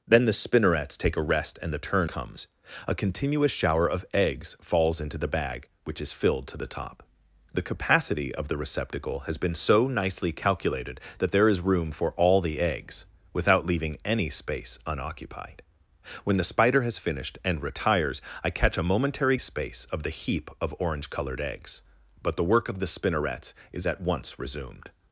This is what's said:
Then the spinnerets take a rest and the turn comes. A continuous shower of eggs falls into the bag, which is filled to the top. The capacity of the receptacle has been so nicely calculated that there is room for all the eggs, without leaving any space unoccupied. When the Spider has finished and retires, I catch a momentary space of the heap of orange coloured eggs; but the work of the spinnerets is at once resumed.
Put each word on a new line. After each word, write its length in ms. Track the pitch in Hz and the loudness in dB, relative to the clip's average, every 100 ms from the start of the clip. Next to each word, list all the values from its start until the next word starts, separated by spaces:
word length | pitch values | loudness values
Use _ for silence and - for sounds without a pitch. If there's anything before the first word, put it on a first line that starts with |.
| - | 8
Then 180 | 117 | 6
the 80 | 120 | 8
spinnerets 640 | 101 - 95 101 80 71 - | 4 6 6 6 2 -2 0
take 180 | 87 | 0
a 60 | 80 | 0
rest 380 | 78 80 - - | 0 0 0 -6
and 120 | 82 | -6
the 60 | 73 | -6
turn 300 | - 95 | 0 0
comes. 440 | 82 - 58 - - _ - - - | 0 -4 -8 -10 -12 _ -18 -10 -4
A 80 | 92 | -2
continuous 560 | 101 - 139 147 147 | 0 0 0 2 2
shower 360 | - 87 80 82 | 4 2 4 2
of 180 | 92 - | 0 0
eggs 420 | 101 87 67 76 - | 2 2 0 -10 -14
falls 380 | - 85 80 80 | 0 2 4 2
into 180 | 76 76 | -4 -4
the 100 | 78 | -4
bag, 400 | 80 69 62 - _ | -2 -4 -8 -14 _
which 160 | - - | -10 -4
is 120 | 73 | -4
filled 360 | - - 65 69 | 0 0 0 -4
to 100 | - | -8
the 100 | - | -8
top. 360 | - 65 - - _ _ _ _ | -8 -8 -12 -20 _ _ _ _
The 80 | - | -4
capacity 760 | - - - 156 - 78 67 - | -4 -6 2 2 2 -2 -4 -4
of 120 | 71 | -4
the 100 | 73 | -2
receptacle 640 | 71 - 67 73 69 67 | 0 -2 -2 -6 -6 -6
has 180 | 76 80 | -6 -2
been 160 | 87 | -2
so 340 | 82 - 107 131 | 0 4 4 4
nicely 440 | 120 95 - 90 | 0 -2 0 -2
calculated 680 | 78 101 92 87 67 62 64 - - | 0 0 0 -2 -4 -8 -12 -16 -4
that 120 | 92 | 0
there 160 | 98 110 | 4 4
is 140 | 92 | 4
room 280 | 90 92 80 | 2 2 0
for 220 | 76 82 | -2 -4
all 300 | - 90 95 | 4 4 6
the 180 | 87 71 | 2 0
eggs, 460 | 85 60 - - - _ _ | -2 -2 -10 -16 -16 _ _
without 320 | 90 85 95 80 | -2 4 4 4
leaving 320 | 85 78 73 | -2 -2 -6
any 260 | 104 113 78 | -2 -2 0
space 480 | - - 71 60 - - | -2 -4 -6 -6 -10 -8
unoccupied. 760 | 71 73 73 - - - - _ _ _ _ - - | -6 -8 -10 -14 -14 -14 -18 _ _ _ _ -18 -8
When 140 | - 95 | 0 2
the 60 | |
Spider 380 | 87 - 117 135 | 2 4 4 4
has 180 | 120 - | 0 -2
finished 380 | 87 67 65 - | -4 -4 -6 -6
and 180 | 92 80 | -4 -2
retires, 600 | 69 - - 98 73 - - - | -4 -2 2 2 0 -4 -10 -6
I 80 | 107 | -6
catch 260 | - 110 - | 2 2 2
a 60 | |
momentary 540 | 87 101 139 - 131 131 | 0 2 0 0 0 0
space 480 | - - 67 - - | -2 -4 -6 -8 -8
of 160 | 82 | -6
the 80 | 76 | -6
heap 400 | - - 85 - - | -6 -4 -4 -4 -6
of 140 | 78 - | -6 -2
orange 300 | 87 76 - | -2 -2 -6
coloured 320 | - 69 67 | -4 -4 -4
eggs; 400 | 71 53 - - _ _ _ - | -6 -8 -12 -14 _ _ _ -6
but 160 | 87 82 | -4 0
the 80 | |
work 240 | 85 113 - | 2 2 2
of 120 | 95 | -2
the 60 | 92 | 0
spinnerets 680 | - 98 80 73 62 - - - | 2 0 0 -2 -4 -10 -14 -10
is 160 | - 85 | -4 -2
at 140 | 71 | 0
once 380 | 87 80 - - | -2 -2 -4 -8
resumed. 520 | 64 71 64 50 - _ _ | -6 -6 -8 -14 -20 _ _